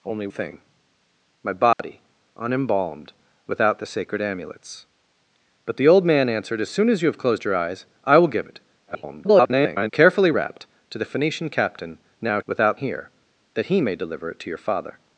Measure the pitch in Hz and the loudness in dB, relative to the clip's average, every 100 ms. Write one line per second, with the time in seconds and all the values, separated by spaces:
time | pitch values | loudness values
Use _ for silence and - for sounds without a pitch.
0 | 104 110 101 107 85 - _ _ _ _ | -8 -8 -8 -8 -10 -12 _ _ _ _
1 | _ _ _ _ 104 92 120 117 - - | _ _ _ _ -8 2 2 2 -4 -16
2 | _ _ _ - 117 127 131 98 90 76 | _ _ _ -10 -4 -2 0 0 0 -6
3 | 78 _ _ _ - 98 107 104 104 110 | -16 _ _ _ -10 0 0 0 -6 -6
4 | 90 104 104 95 76 - - - _ _ | -6 -4 -4 -6 -10 -16 -18 -20 _ _
5 | _ _ _ _ _ _ - 113 139 190 | _ _ _ _ _ _ -10 2 6 6
6 | 175 147 127 110 - 113 104 - 226 202 | 6 2 2 -2 -4 -4 -4 0 0 2
7 | 160 - 127 107 107 92 85 95 - _ | 0 0 -2 0 0 -2 -2 -6 -14 _
8 | - 147 175 107 78 - _ _ _ - | 4 4 6 0 -6 -16 _ _ _ -12
9 | 71 73 185 202 127 131 110 80 110 - | -12 -6 4 6 6 2 0 -2 -4 4
10 | 170 190 185 117 - - - _ _ 110 | 4 6 2 2 -4 -10 -20 _ _ -8
11 | 110 131 151 - 160 135 101 - 85 80 | -6 -2 -4 -4 -4 -2 -2 -4 -14 -14
12 | _ _ 113 104 - 98 107 - 131 80 | _ _ -4 -2 -2 0 0 0 -6 -8
13 | - _ _ _ _ - - 190 120 85 | -12 _ _ _ _ -6 0 2 2 -2
14 | 85 78 82 - 98 80 - 95 73 - | -6 -8 -10 -10 -10 -8 -4 -4 -6 -18
15 | _ | _